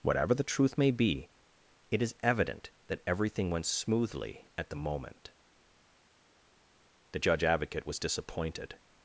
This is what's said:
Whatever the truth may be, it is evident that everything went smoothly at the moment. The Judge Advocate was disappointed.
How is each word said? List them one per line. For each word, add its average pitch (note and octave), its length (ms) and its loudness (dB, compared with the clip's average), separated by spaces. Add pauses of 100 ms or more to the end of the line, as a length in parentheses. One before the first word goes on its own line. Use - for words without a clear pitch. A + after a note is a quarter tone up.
Whatever C#2+ 320 2
the C3+ 100 0
truth - 340 2
may C#3 140 4
be, A2+ 380 0 (640)
it A2+ 100 2
is A2+ 200 0
evident G#2+ 480 0 (180)
that - 180 -6
everything G2 440 0
went E2+ 160 -2
smoothly G#2+ 800 -2 (120)
at - 120 -8
the D2+ 60 -6
moment. D2 560 -6 (1800)
The D#2+ 80 -4
Judge E2 240 4
Advocate D#2+ 420 2
was - 140 -6
disappointed. - 760 -4 (300)